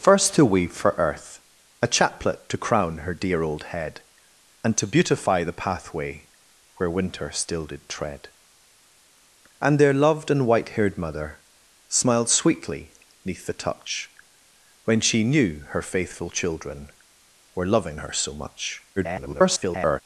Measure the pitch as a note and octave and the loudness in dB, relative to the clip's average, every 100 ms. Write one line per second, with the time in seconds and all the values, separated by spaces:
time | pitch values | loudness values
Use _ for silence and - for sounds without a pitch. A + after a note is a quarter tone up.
0 | - G3 - - C3 F#2+ E2+ - - - | 8 6 6 6 6 6 2 2 0 2
1 | D#2+ D2 - - _ _ _ _ B2 - | 0 0 -12 -20 _ _ _ _ -2 2
2 | D#3+ - G2+ - - - - A2 F2 E2 | 2 2 -4 -4 -6 -6 0 2 2 -4
3 | D#2+ E2+ F#2+ F2 D#2+ D2+ - E2+ D#2 - | -8 -4 -2 0 0 -4 -6 -8 -8 -10
4 | _ _ _ _ _ _ A#2 A2 G2+ C#3+ | _ _ _ _ _ _ -2 -2 0 0
5 | F3 C#3+ - F#2 E2+ - G2+ E2+ - E2 | 2 0 2 0 0 -4 -4 -4 -6 -6
6 | C#2+ D2 - _ _ _ _ - F2+ F2 | -6 -10 -20 _ _ _ _ -4 -2 0
7 | F#2 - D2 - - E2+ D2+ C#2+ - - | -4 -6 -8 -6 -4 -6 -6 -12 -12 -8
8 | D2+ D2 - _ _ _ _ _ _ _ | -8 -10 -18 _ _ _ _ _ _ _
9 | _ _ _ _ _ _ C#3 D3 C#3+ C#3 | _ _ _ _ _ _ 0 4 4 6
10 | D3 D#3 - C#3+ A#2+ A2+ - - G2+ F2+ | 4 2 0 0 4 2 2 0 0 0
11 | D#2+ D2+ D2+ - _ _ _ _ _ - | -6 -6 -8 -12 _ _ _ _ _ 0
12 | B2+ A#2 A#2 - E3 - - D2 D2+ - | 2 2 2 2 2 0 -6 -10 -12 -20
13 | _ _ F#2 - - - - - - - | _ _ -8 -8 -8 -6 -6 -6 -8 -10
14 | - - _ _ _ _ _ _ - A2+ | -10 -18 _ _ _ _ _ _ 0 2
15 | - A#2 A2 D3+ G#2 D2 C#2+ F2+ - F#2+ | 2 2 2 2 2 -2 -6 -6 -4 -4
16 | F2 - F2 - F2+ E2 C#2+ C#2+ D2 _ | -4 -8 -8 -4 -4 -6 -10 -12 -14 _
17 | _ _ _ _ _ - F2+ A2 E2+ D2+ | _ _ _ _ _ -4 2 2 0 -8
18 | C#2+ - - D2 C2 - - - _ G2 | -6 -4 -6 -8 -12 -10 -10 -10 _ -4
19 | E2+ - - E3 F#3 - F#2+ E2+ E2 C#2 | -2 -6 -8 0 2 2 -2 0 0 2